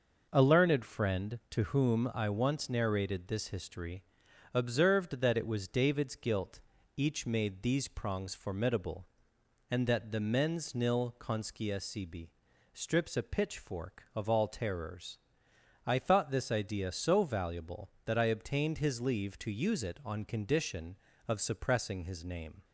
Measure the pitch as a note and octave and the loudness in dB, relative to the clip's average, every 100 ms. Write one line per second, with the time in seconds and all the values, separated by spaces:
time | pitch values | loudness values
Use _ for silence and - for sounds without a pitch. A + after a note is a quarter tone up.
0 | _ _ _ D3 C3+ E3 F3+ C#3 - - | _ _ _ 6 8 8 8 4 0 0
1 | G2+ F#2 G2+ A#2 _ - G#2 C#3 B2+ A2+ | 2 2 -2 -8 _ 0 2 4 4 4
2 | A#2+ A#2 G#2+ G#2 C3 D3+ - A#2+ A2+ G#2 | 0 -2 -2 0 0 0 -2 0 2 2
3 | G2 F#2+ F2+ G#2+ - F#2 - - E2+ F#2 | 0 -4 -4 -6 -4 -8 -8 -10 -8 -10
4 | _ _ _ - - B2 B2 A#2+ F3+ G3 | _ _ _ -20 -2 -2 0 4 4 4
5 | F3 B2+ B2+ A#2 A2 G#2+ F#2+ B2 C#3 C#3+ | 0 0 2 2 0 -4 -2 2 2 2
6 | C3+ - A#2 G2+ F2+ - - _ _ - | -4 -4 0 0 -2 -10 -20 _ _ -2
7 | D3 - A#2+ A2+ G#2 F#2+ A#2+ C3+ - - | -2 -2 -2 0 0 -2 0 0 -2 -6
8 | G#2+ F#2+ F#2+ - - F#2+ A#2+ A#2 E2+ - | -4 -4 -6 -8 -6 0 0 0 -2 -8
9 | - _ _ _ _ _ _ B2 B2 A#2 | -14 _ _ _ _ _ _ 0 2 0
10 | A2+ G#2+ G#2 A#2+ D#3 E3 - B2 A#2+ A#2+ | 0 -2 0 2 2 -2 -4 0 2 2
11 | B2 - - A2 - - G#2+ G2 - G#2+ | -2 -6 -4 -4 -4 -4 -4 -4 -6 -8
12 | F2+ F2 E2 _ _ _ _ - - E3 | -8 -8 -12 _ _ _ _ -14 0 0
13 | E3+ - - - F#3 - - F2+ F2 - | 0 -4 -2 -2 -2 -6 -8 -8 -8 -14
14 | - A2 G#2 A2+ G#2+ - A2+ F2+ E2 F2 | -8 -6 2 2 2 0 -4 -4 -6 -10
15 | - - _ _ _ _ _ _ - B2+ | -16 -18 _ _ _ _ _ _ -2 -2
16 | - F#3+ C#3 C3+ - A2 G2 G#2 F#2 - | 4 4 4 -2 0 -2 0 -2 -2 -2
17 | - G3 E3+ G#2+ F2 E2+ E2 F2 - _ | 2 2 2 -2 -2 -4 -8 -12 -12 _
18 | - A2+ A2+ A2 - C#3+ D3+ C#3 D3 A#2+ | -2 2 2 0 -2 -2 0 0 -2 0
19 | C3 A2+ G2 - - G#2 F#3+ G3+ F#2+ - | -2 0 -2 -6 -6 -2 -2 -2 -4 -8
20 | C#3 G#2+ G2+ A2+ G2+ D3+ - F2 E2 F#2+ | -6 -6 -4 -6 0 0 0 -8 -10 -14
21 | _ _ - G#2+ - G#2+ - B2 - F#2+ | _ _ -6 -4 -2 -4 0 0 0 -6
22 | F2 F2 F2 F2 D#2+ F2+ _ | -6 -8 -6 -8 -8 -14 _